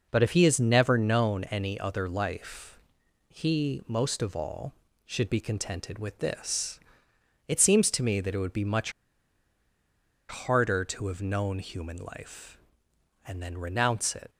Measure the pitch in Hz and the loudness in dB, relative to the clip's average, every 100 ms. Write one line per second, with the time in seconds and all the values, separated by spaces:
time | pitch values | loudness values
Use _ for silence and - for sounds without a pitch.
0 | _ 127 117 170 170 135 117 120 127 120 | _ 2 4 6 6 6 4 6 6 4
1 | 107 117 113 98 98 104 98 101 98 98 | 4 4 2 0 -4 -4 -4 -4 -4 -4
2 | 92 92 98 85 - - - - _ _ | -4 -2 -4 -4 -12 -16 -18 -20 _ _
3 | _ _ _ - 160 160 147 131 - 113 | _ _ _ -4 -2 0 -2 -4 -4 -2
4 | 139 - 110 85 76 - 139 _ _ _ | 0 -2 -4 -4 -6 -6 -10 _ _ _
5 | - - 113 113 - 110 - 90 - 104 | -10 -4 0 -2 -2 -4 -4 -8 -8 -8
6 | 104 - - - - - - - _ _ | -8 -4 -6 -4 -6 -4 -6 -10 _ _
7 | _ _ _ _ - 156 - 208 202 - | _ _ _ _ -6 4 6 8 6 2
8 | 123 101 95 98 92 104 101 110 - - | 2 2 0 -2 -2 -2 0 0 -2 -14
9 | _ _ _ _ _ _ _ _ _ _ | _ _ _ _ _ _ _ _ _ _
10 | _ _ - - - 127 117 95 92 - | _ _ -18 -10 2 4 4 2 -2 -6
11 | 101 90 98 101 101 95 - 92 82 85 | -6 -4 -2 -2 -2 -4 -8 -10 -8 -10
12 | - - - - - - _ _ _ _ | -10 -12 -14 -18 -20 -20 _ _ _ _
13 | _ _ - 90 87 87 87 104 120 113 | _ _ -12 -8 -8 -6 -4 0 2 2
14 | - - - | -4 -6 -14